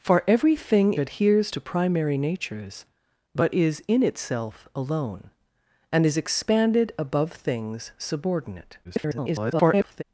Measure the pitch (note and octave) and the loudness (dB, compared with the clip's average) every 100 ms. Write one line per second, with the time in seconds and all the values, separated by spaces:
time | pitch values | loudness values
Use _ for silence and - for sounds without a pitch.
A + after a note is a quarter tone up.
0 | - F3+ - A#3 D#4 D4+ - G#3+ G3 D3+ | 4 2 4 4 4 2 2 4 4 2
1 | C#3 - G#3 G#3 G#3 - - F3 F3+ E3+ | -4 2 4 4 2 -8 -6 -2 0 0
2 | D3+ C#3 C#3+ F3+ - - G2 - - _ | 0 0 -2 -4 -8 -10 -12 -16 -20 _
3 | _ _ _ C3 D#3+ - D#3+ D3+ - A#3+ | _ _ _ -2 0 2 0 0 0 2
4 | G#3 - - A#2+ A2+ - - C#3 C3 D#3+ | 2 -2 -6 -4 -4 -10 -12 -8 -4 -2
5 | B2+ F2+ - _ _ _ _ _ _ E3 | -4 -8 -16 _ _ _ _ _ _ 2
6 | D#3+ D3+ - - - A3 A3+ A3+ A3+ - | 4 2 -2 -4 0 2 4 2 0 -4
7 | C#3+ D3 D#3+ - - A#2+ A2 A2+ - _ | -4 -2 -2 -4 -4 -4 -6 -10 -12 _
8 | - D#3 F#3 F3 B2 F2+ - - - - | -8 -4 -2 -4 -6 -14 -16 -20 -8 -6
9 | D#3 C#3 B2+ D#3+ A2 D#3+ E3 G3 - - | -4 -4 -4 -2 -2 2 4 4 0 -8
10 | - | -14